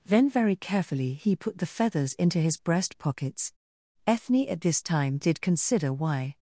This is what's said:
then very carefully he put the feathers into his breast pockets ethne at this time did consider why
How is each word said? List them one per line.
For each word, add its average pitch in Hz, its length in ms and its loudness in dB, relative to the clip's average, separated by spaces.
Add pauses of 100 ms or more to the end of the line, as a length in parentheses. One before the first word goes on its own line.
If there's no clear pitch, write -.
then 226 240 4
very 220 260 2
carefully 143 580 -2
he 185 220 2
put - 240 -8
the 180 60 -2
feathers 160 480 -2
into 175 260 2
his 160 180 0
breast 170 400 -2
pockets - 560 -6 (540)
ethne 247 420 0
at 170 120 -4
this 165 200 0
time 139 360 0
did 160 240 0
consider 170 520 0
why 143 420 -4 (200)